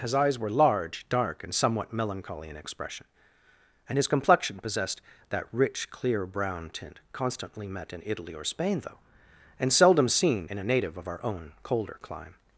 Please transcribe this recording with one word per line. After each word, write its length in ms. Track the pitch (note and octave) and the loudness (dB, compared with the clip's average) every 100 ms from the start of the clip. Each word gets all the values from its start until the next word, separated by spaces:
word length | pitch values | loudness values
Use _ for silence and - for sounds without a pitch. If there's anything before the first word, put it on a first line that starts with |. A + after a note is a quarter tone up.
His 120 | A#2+ | 0
eyes 240 | C3+ C#3+ B2 | 2 2 2
were 120 | G#2+ | -2
large, 580 | A#2 D3+ G#2 E2 - - | 4 4 4 -4 -10 -2
dark, 340 | B2 G#2+ - | 0 0 -4
and 100 | - | -6
somewhat 400 | - A#2 A2 - | 0 2 0 -2
melancholy 560 | A2+ G#2+ F#2+ F2+ E2 D#2+ | -4 -4 -4 -8 -10 -10
in 80 | D2+ | -12
expression, 480 | - - D#2 - - _ _ _ _ _ _ _ - | -12 -10 -10 -10 -16 _ _ _ _ _ _ _ -2
and 100 | C3+ | 0
his 100 | C3+ | 2
complexion 520 | D3 - F3 - G2 | 2 6 6 4 -6
possessed 420 | A2 G#2+ F#2+ - - - _ | -6 -4 -4 -6 -12 -20 _
that 180 | F#2+ - | -6 -4
rich 380 | A2+ B2+ - - | 0 0 0 -10
clear 360 | - B2+ G#2+ | -4 -2 -2
brown 440 | F#2 F#2+ G2 F2 E2 | -2 -4 -4 -4 -8
tint 280 | - - - _ | -12 -14 -18 _
constantly 540 | - B2+ - A2 - G2+ | -4 -4 -4 -12 -10 -8
met 260 | F#2+ E2 | -8 -10
in 80 | F2 | -10
Italy 280 | G#2 G#2 E2+ | -6 -6 -6
or 100 | D#2 | -6
Spain, 380 | D2+ - F3+ F3+ | -8 -2 -2 -2
though 180 | - - _ - - - - - | -4 -14 _ -20 -20 -20 -20 -4
and 100 | C3 | 0
seldom 380 | - F3+ E3 B2 | 8 8 8 6
seen 400 | - F3 A2 D#2+ | 4 2 2 -4
in 80 | G2+ | -6
a 60 | |
native 340 | G2 B2+ F#2 E2 | 2 2 0 -6
of 120 | F2 | -8
our 120 | F2 | -6
own 300 | A#2+ F#2+ E2 - | -4 -6 -10 -16
colder 340 | - A#2+ G#2 - | -2 -2 -2 -10
clime. 360 | - D#2+ D#2+ - _ | -12 -12 -12 -20 _